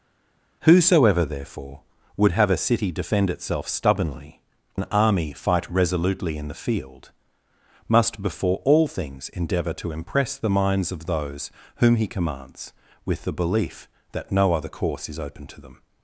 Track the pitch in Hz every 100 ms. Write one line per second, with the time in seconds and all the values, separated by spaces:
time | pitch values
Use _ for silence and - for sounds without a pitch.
0 | _ _ _ _ _ _ - 180 - 170
1 | 113 87 73 71 69 - 69 69 _ _
2 | _ - 101 90 101 90 - 120 98 82
3 | 87 104 95 80 - 78 - - 110 101
4 | 85 67 71 - _ _ _ - 92 104
5 | 110 95 80 69 - 87 - 90 87 87
6 | 90 95 87 76 73 71 - 107 67 67
7 | - _ _ _ _ _ _ _ - 113
8 | 110 - 95 - 92 95 135 156 156 -
9 | 71 69 - 92 85 90 82 80 87 78
10 | 80 139 131 - 104 98 98 98 90 85
11 | 80 80 71 71 - - - _ 120 117
12 | 107 98 82 67 67 - - _ _ _
13 | - 87 - 78 85 107 82 - - _
14 | _ 87 - 98 95 82 80 - 87 73
15 | - 76 73 - 71 - 69 64 _ _